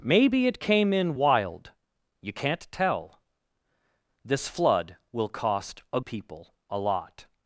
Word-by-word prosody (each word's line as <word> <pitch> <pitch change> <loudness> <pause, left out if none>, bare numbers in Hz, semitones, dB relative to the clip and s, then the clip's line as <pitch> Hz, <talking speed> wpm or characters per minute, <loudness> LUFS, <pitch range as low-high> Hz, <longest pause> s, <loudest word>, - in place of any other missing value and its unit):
Maybe 255 - +5
it 250 - -1
came 210 -1 +4
in 180 -5 +1
wild, 120 - +2 0.5
you 105 +2 -8
can't 145 +8 -3
tell. 185 0 -2 1.0
This 140 +1 -1
flood 90 - +1 0.2
will 110 -3 -2
cost 100 -2 -4
a 125 - 0
people 115 -5 -12 0.2
a 100 - -4
lot." 100 -3 -4
140 Hz, 130 wpm, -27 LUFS, -, 1.0 s, Maybe